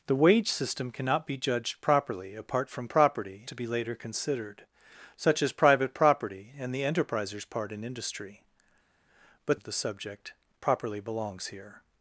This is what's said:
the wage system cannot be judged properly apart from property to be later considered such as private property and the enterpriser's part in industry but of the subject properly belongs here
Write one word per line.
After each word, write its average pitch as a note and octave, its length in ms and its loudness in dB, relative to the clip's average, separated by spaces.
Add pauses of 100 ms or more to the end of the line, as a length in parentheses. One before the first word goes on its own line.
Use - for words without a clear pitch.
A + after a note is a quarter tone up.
the C#3 80 2
wage F3+ 340 6
system B2+ 420 -6
cannot C3+ 360 -2
be C#3 100 -6
judged B2 440 -4
properly G#2 540 0
apart B2+ 340 -4
from A#2+ 180 -10
property A#2 600 2
to C3 100 -12
be A#2+ 100 -4
later A#2 300 -2
considered A2+ 680 -6 (500)
such - 260 2
as C#3 100 0
private C3+ 420 4
property A2+ 640 2
and B2+ 160 -6
the C3+ 100 -2
enterpriser's A2 640 -2
part G#2+ 260 -6
in G#2+ 120 -8
industry A2 600 -10 (1040)
but B2+ 140 0
of A2 100 -4
the - 80 -10
subject - 640 -8 (260)
properly A2+ 400 0
belongs G#2+ 480 -6
here G2+ 340 -16 (180)